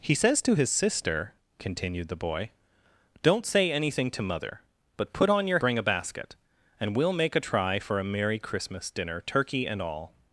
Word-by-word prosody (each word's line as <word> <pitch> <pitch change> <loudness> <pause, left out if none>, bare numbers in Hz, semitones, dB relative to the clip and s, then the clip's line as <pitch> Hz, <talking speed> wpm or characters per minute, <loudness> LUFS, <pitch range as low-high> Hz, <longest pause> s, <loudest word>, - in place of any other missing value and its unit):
"He 150 - +3
says 245 - +5
to 245 -4 +4
his 140 - +3
sister," 135 - +1 0.2
continued 90 -2 -5
the - - -6
boy, - - -5 0.7
"'Don't 200 +9 +4
say 195 -5 +4
anything 145 -4 0
to 125 - -5
mother, 90 -6 -5 0.3
but - - -4
put 200 - +3
on 200 -1 +4
your 175 -1 +4
bring 125 -6 +2
a 115 - 0
basket, - - -2 0.4
and 105 0 -3
we'll 165 +9 +2
make 160 -1 +1
a - - +6
try 95 -4 0
for 100 -2 -2
a - - -3
merry 105 +2 -1
Christmas - - -6
dinner 85 -1 -5
turkey 135 -1 0
and 105 -3 -4
all.' 80 0 -7
125 Hz, 190 wpm, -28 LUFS, -, 0.7 s, a